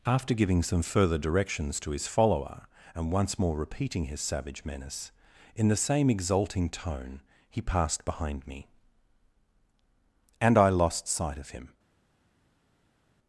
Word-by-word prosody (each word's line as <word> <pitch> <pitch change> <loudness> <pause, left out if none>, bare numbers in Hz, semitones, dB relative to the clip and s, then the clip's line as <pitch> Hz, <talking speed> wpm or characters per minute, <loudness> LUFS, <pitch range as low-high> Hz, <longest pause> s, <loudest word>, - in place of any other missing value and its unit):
After 130 +1 +2
giving 95 -7 +2
some 85 0 0
further 85 -1 +3
directions 80 -1 -1
to 75 - -7
his 70 0 -3
follower 105 -11 +1 0.3
and 80 -1 -4
once 100 +1 0
more 85 -7 0
repeating 90 - -4
his 75 +2 -9
savage - - -5
menace, 70 0 -9 0.4
in 110 0 +2
the 105 - +4
same 145 +5 +3
exulting 95 -3 0
tone 70 -6 -9 0.3
he - - -6
passed - - -1
behind 75 -4 -6
me; 70 0 -14 1.7
and 115 0 +6
I 100 -1 +9
lost 85 -2 +1
sight - - -1
of - - -13
him. 65 +1 -15
90 Hz, 135 wpm, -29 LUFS, 75-105 Hz, 1.7 s, I